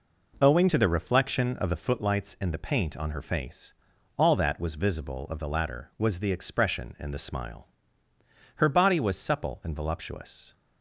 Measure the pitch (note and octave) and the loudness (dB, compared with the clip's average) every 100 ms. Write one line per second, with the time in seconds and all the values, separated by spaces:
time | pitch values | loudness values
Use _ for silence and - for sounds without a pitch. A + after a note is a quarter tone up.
0 | _ _ _ - C#3 D#3+ F#3 C3 G2+ E2 | _ _ _ 4 6 6 4 4 4 2
1 | - B2+ C3 - B2 - F2+ E2+ - B2 | 2 2 2 0 0 0 -2 -2 0 0
2 | G#2 G2+ - - F#2+ D#2+ - C#3 E2 - | 2 0 -2 -4 -4 -4 -2 -2 -2 -4
3 | D#2 D2+ - E2 C2 - - _ _ _ | -6 -6 -4 -4 -4 -10 -12 _ _ _
4 | _ - E3 G#2+ D2+ D2 E2 D2 G2 D#2 | _ 0 2 4 0 0 -4 0 0 0
5 | C2+ C2 C#2+ D2+ D2 D#2+ D#2+ A#1+ - - | -6 -8 -6 -6 -2 -2 -2 -6 -14 -2
6 | A2 F2+ G2+ F2+ - - G#2 - A#1+ - | -2 0 -2 -2 -2 0 -2 -2 -8 -8
7 | D2 C#2 - C2+ A1+ A1 - _ _ _ | -6 -4 -4 -4 -8 -12 -18 _ _ _
8 | _ _ _ _ - - D3+ C3+ F#3+ F3 | _ _ _ _ -20 0 2 4 4 4
9 | G#2+ F#2 - D3 C#2+ B1 E2+ D2+ D2+ E2 | 2 2 0 0 -2 -6 -6 -4 -2 -4
10 | - D#2+ - - - _ _ _ | -6 -10 -10 -12 -14 _ _ _